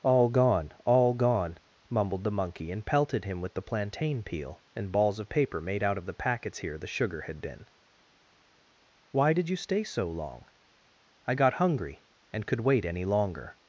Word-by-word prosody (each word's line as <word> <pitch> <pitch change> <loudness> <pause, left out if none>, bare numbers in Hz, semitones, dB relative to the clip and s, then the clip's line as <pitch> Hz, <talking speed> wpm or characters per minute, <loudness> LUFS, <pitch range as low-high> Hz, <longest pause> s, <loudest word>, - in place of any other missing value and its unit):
"All 130 -2 +6
gone, 120 - +4
all 125 0 +6
gone," 120 -9 +2 0.3
mumbled 100 -5 0
the 105 - 0
Monkey, 90 -4 -4
and 110 +3 -6
pelted 145 -7 +2
him 95 -2 -5
with 90 +2 -6
the - - -4
plantain 110 +5 -3
peel 80 -6 -8
and 100 -1 -5
balls 105 +1 +3
of 105 - -7
paper 140 - +1
made 95 +5 -3
out 100 0 +2
of 90 - -8
the - - -6
packets 125 -2 -2
here - - -6
the - - -9
sugar - - -2
had - - -9
been. - - -10 1.5
"Why 140 +3 +5
did 180 0 0
you 185 - +1
stay 200 +3 -1
so 95 - -3
long? 75 -7 -8 0.8
I 125 - +3
got 130 -1 +5
hungry, 160 - 0 0.3
and 110 -1 -5
could 130 -3 -1
wait 130 -6 +4
any 90 +1 -3
longer." 100 -8 -1
105 Hz, 185 wpm, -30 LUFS, 95-130 Hz, 1.5 s, All